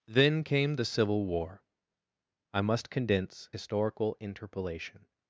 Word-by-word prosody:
Then 140 +7 +6
came 140 +1 +2
the 120 - -1
Civil 105 -3 +2
War. 85 -2 -4 0.9
(I 100 - +1
must 110 +3 0
condense 105 -9 -1
historical 110 +1 -2
interpolation.) 100 -5 -8
105 Hz, 115 wpm, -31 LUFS, 100-125 Hz, 0.9 s, Then